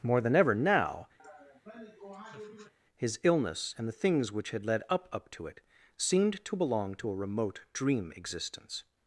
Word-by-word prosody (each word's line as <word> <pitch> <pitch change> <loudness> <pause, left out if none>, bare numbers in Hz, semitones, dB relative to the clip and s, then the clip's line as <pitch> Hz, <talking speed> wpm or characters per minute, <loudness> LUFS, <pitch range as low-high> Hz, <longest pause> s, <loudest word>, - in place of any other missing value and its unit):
More 125 0 +4
than 115 +4 +2
ever, 195 +2 +7
now, 200 +1 +2 1.9
his 110 -3 -3
illness 155 - +2
and 115 - -5
the 115 - -8
things 150 - +2
which 105 0 -5
had 110 -2 -6
led 110 0 +1
up 185 0 0
up - - -8
to - - -11
it - - -14 0.4
seemed 200 +2 +3
to 210 - -4
belong 110 - -1
to 110 - -5
a 95 - -5
remote 100 +1 -3
dream 130 - 0
existence. - - -7
120 Hz, 160 wpm, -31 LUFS, 105-175 Hz, 1.9 s, ever